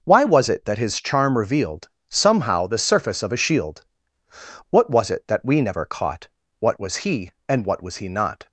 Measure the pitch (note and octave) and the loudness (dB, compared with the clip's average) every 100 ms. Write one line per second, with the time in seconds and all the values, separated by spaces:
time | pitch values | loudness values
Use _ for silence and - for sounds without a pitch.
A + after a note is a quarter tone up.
0 | - G#3+ C#4+ D3 A#2 - - G#2+ A2+ - | 6 4 6 4 4 -2 -2 -2 -4 -4
1 | - C#3 C#3 B2+ G2+ D3 F#2 D#2 - _ | -2 0 2 0 0 -2 -2 -6 -16 _
2 | _ - G3+ A3 A2 F2 F#2 A2 - G#3 | _ 2 2 2 2 0 0 -2 2 0
3 | - - G2+ A#2+ - D3+ D#2 - _ _ | 0 -4 -4 -2 0 0 -2 -10 _ _
4 | _ _ _ - - - _ G3+ A3+ A#2 | _ _ _ -20 -20 -20 _ 2 4 2
5 | G2+ F#2 - G#2+ B2 D3+ A2+ E2+ D2+ - | 2 -6 -2 -2 2 0 0 -4 -6 -4
6 | E2+ - - _ _ _ A2+ - F#2+ - | -6 -6 -16 _ _ _ -2 -2 -8 -6
7 | G3+ C#3 F2 _ - C3+ G2 F2+ F2+ - | -4 -4 -6 _ -4 -2 -2 -4 -6 -10
8 | G2 F#2+ G2+ - - | -6 -2 -4 -4 -18